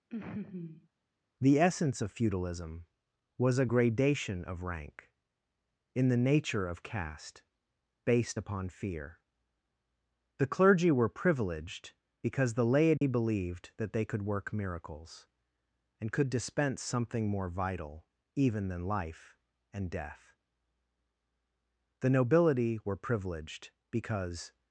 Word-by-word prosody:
The 140 +3 +7
essence 170 -8 +3
of 110 - -3
feudalism 90 -6 -4 0.5
was 125 +1 +3
a 135 - +4
gradation 120 -3 +2
of 90 -1 -9
rank, 85 -5 -10 0.8
in 130 +1 +3
the 125 - +4
nature 125 -5 +2
of 85 0 -8
caste, 85 -10 -9 0.6
based 120 -2 +2
upon 95 -3 -6
fear. 85 -8 -9 1.2
The 135 - +3
clergy 180 +1 +6
were 120 -6 +4
privileged 95 - -2 0.3
because 120 0 0
the 120 -1 +2
laity 145 +3 +5
believed 105 -8 -2
that 110 -4 -5
they 110 -2 0
could 115 -2 -4
work 100 0 -4
miracles, 85 -5 -8 0.7
and 110 0 -6
could 145 -3 +1
dispense 130 +2 -1
something 115 -3 -2
more 95 -3 -3
vital 90 -4 -6 0.3
even 115 -8 +1
than 90 -1 -6
life 95 -5 -6 0.3
and 95 -3 -6
death. - - -10 1.7
The 130 - +3
nobility 130 -3 +4
were 100 -2 -4
privileged 90 - -5 0.2
because 95 -7 -5
110 Hz, 110 wpm, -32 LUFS, 90-130 Hz, 1.7 s, The